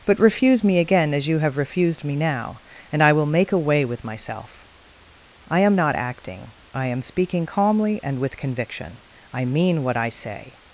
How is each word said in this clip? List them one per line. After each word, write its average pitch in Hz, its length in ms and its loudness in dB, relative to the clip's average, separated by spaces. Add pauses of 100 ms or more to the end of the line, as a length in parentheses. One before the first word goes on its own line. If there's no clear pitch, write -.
But 196 140 2
refuse 240 440 4
me 190 160 4
again 165 340 2
as 143 140 -2
you 160 120 2
have 147 180 0
refused 170 460 -2
me 147 120 -4
now, 143 440 -4 (320)
and 151 120 2
I 151 100 6
will 151 140 2
make 165 240 2
away 147 340 2
with 120 180 -6
myself. 110 640 -10 (800)
I 165 140 2
am 202 140 4
not 160 200 2
'acting,', 117 580 -8 (220)
I 135 120 -4
am 127 160 -4
speaking 175 420 -2
calmly 214 580 0
and 139 160 -4
with 131 200 -4
conviction; 117 640 -8 (320)
I 127 100 -4
mean 160 380 0
what 123 160 -2
I 117 100 -2
say!" - 520 -6 (140)